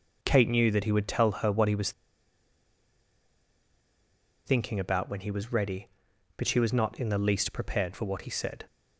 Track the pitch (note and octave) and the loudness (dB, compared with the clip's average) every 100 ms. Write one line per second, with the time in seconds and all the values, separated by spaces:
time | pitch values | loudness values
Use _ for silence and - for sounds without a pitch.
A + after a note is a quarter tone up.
0 | _ _ - C#3 A#2 A#2+ A#2 G#2 G#2+ G#2 | _ _ 2 4 4 4 2 2 0 0
1 | G#2 - A2+ - G#2+ G2+ G#2 G#2 G2+ - | 0 2 2 2 -2 2 2 0 -2 -6
2 | _ _ _ _ _ _ _ _ _ _ | _ _ _ _ _ _ _ _ _ _
3 | _ _ _ _ _ _ _ _ _ _ | _ _ _ _ _ _ _ _ _ _
4 | _ _ _ _ - B2+ G#2+ G2+ F#2 F#2 | _ _ _ _ 0 0 0 -4 0 -2
5 | F#2+ G2 G2 G2+ A2+ A#2 G2 F#2 - _ | -2 -6 -4 -4 -2 -2 -2 -6 -10 _
6 | _ _ _ - - B2 A2+ B2 A2 - | _ _ _ -4 0 2 2 2 0 -2
7 | A#2 G2+ G2+ G2+ - - - A2 F2+ - | -2 2 2 2 0 -4 -2 0 -2 -4
8 | G2+ F#2+ - - - - - _ _ | -4 -4 -6 -6 -6 -8 -16 _ _